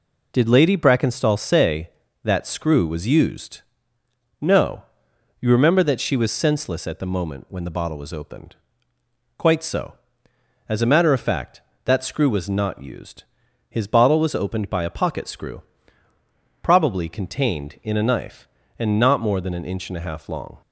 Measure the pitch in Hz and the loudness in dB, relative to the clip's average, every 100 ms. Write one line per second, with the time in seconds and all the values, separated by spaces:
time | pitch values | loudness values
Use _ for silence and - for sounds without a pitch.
0 | _ _ _ 127 113 123 165 196 143 127 | _ _ _ 0 4 6 4 4 4 4
1 | 131 - 117 104 - 170 101 78 80 _ | 0 0 0 0 0 2 2 0 -8 _
2 | _ _ 110 95 - - 156 147 82 82 | _ _ -2 -2 -2 -6 0 2 2 -2
3 | 101 156 92 50 - - _ _ _ _ | 2 2 2 -2 -16 -20 _ _ _ _
4 | _ _ _ _ 156 190 78 52 _ _ | _ _ _ _ 2 2 2 -6 _ _
5 | _ _ _ _ 123 120 147 190 156 127 | _ _ _ _ 2 4 6 4 2 -2
6 | - 131 113 - 151 147 - 82 - 78 | -2 0 0 0 0 0 -4 -6 -6 -6
7 | 92 92 85 69 - 95 87 85 85 76 | -4 -2 -4 -8 -10 -8 -6 -4 -4 -6
8 | 71 80 73 53 - - _ _ _ _ | -8 -10 -10 -14 -18 -20 _ _ _ _
9 | _ _ _ _ 165 165 - 80 50 - | _ _ _ _ 0 0 -2 -6 -6 -16
10 | _ _ _ _ _ _ - 107 120 151 | _ _ _ _ _ _ -6 -2 2 4
11 | 170 135 - 80 58 - _ _ - 127 | 4 2 0 -4 -6 -18 _ _ 0 0
12 | - - 143 104 87 101 101 - 67 50 | -2 -2 0 0 -2 -2 -2 -6 -14 -14
13 | - - _ _ _ _ _ 117 101 117 | -16 -20 _ _ _ _ _ -6 0 4
14 | 127 156 156 - 95 110 101 92 85 - | 4 4 0 -2 -2 -4 -4 -4 -4 -2
15 | 180 - - - 71 58 _ _ _ _ | -4 -4 -10 -10 -10 -12 _ _ _ _
16 | _ _ _ _ _ _ - 180 151 92 | _ _ _ _ _ _ 2 4 4 -2
17 | 85 - 92 - 131 80 71 - 107 107 | -4 -6 -8 -2 -2 -2 -6 -10 -4 0
18 | 110 110 50 - _ _ _ _ 110 104 | 0 0 -4 -18 _ _ _ _ 0 2
19 | 123 139 110 95 90 87 80 92 - 87 | 4 2 0 -2 -2 -6 -4 -6 -6 -8
20 | 82 78 - 78 50 - _ | -6 -8 -8 -8 -10 -16 _